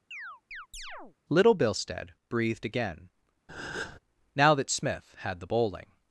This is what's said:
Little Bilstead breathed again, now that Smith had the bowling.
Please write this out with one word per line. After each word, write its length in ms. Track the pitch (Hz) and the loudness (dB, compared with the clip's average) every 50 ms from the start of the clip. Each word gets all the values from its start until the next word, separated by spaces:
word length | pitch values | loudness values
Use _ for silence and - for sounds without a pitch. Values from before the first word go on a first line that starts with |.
| _ _ 1077 1077 906 762 - 960 _ _ - 1077 - _ - - 1077 - 784 539 330 214 _ _ _ _ | _ _ -16 -16 -14 -16 -16 -18 _ _ -14 -14 -14 _ -14 -14 -12 -12 -12 -14 -16 -18 _ _ _ _
Little 240 | 147 170 202 233 233 | 4 6 8 6 6
Bilstead 600 | 165 135 107 95 - - - 87 90 87 87 - _ _ _ | 6 2 0 0 -2 -6 -8 -8 -10 -10 -14 -16 _ _ _
breathed 340 | 120 117 113 113 110 - - | -2 0 0 0 -2 -2 -6
again, 460 | 113 - 123 117 98 80 82 87 92 _ _ _ _ _ _ _ - - - - - - - - - - - _ _ _ _ _ _ | -6 -4 -4 -4 -4 -6 -10 -18 -20 _ _ _ _ _ _ _ -16 -14 -12 -10 -10 -8 -8 -8 -10 -12 -20 _ _ _ _ _ _
now 220 | _ 139 143 156 151 | _ 6 6 6 6
that 160 | 135 127 - | 4 2 -2
Smith 460 | - - - 131 98 - _ _ - - | -4 -2 -2 -2 -4 -4 _ _ -20 -8
had 200 | - 98 95 87 | -6 -6 -6 -6
the 60 | 90 | -6
bowling. 480 | 90 110 117 117 104 87 85 - _ _ _ _ _ | -2 0 2 2 0 -2 -8 -14 _ _ _ _ _